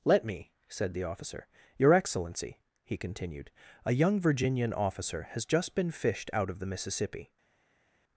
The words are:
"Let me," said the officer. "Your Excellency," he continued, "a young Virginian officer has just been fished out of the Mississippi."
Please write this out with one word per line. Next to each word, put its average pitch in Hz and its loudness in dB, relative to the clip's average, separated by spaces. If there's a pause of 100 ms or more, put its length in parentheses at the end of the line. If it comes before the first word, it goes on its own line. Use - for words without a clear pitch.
"Let 160 6
me," 90 -6 (160)
said 92 -4
the 90 -2
officer. - -8 (300)
"Your 139 8
Excellency," 87 0 (220)
he - -4
continued, 80 -8 (340)
"a 123 0
young 170 4
Virginian 131 2
officer 92 -2 (100)
has - -4
just - 0
been 175 0
fished - -2
out 98 0
of 90 -8
the 95 -8
Mississippi." 95 -6 (840)